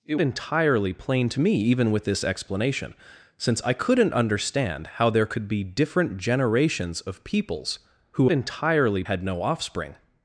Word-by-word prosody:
It 150 - -2
entirely 140 - +1
plain 125 +4 -1
to 130 - -4
me 210 +8 +4
even 120 +1 +3
with 105 0 0
this 100 0 -1
explanation, 100 +7 -2 0.4
since 115 -3 0
I 125 - +1
couldn't 235 - +3
understand 115 - 0
how 115 0 +4
there 110 -1 +3
could 110 -3 -6
be 105 -2 -2
different 150 - 0
generations 120 - +1
of 95 0 -11
peoples 210 -1 -3 0.3
who 135 -2 +4
entirely 135 - +1
had 95 -2 -3
no 95 -2 -4
offspring. - - -4
120 Hz, 150 wpm, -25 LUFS, 100-140 Hz, 0.4 s, me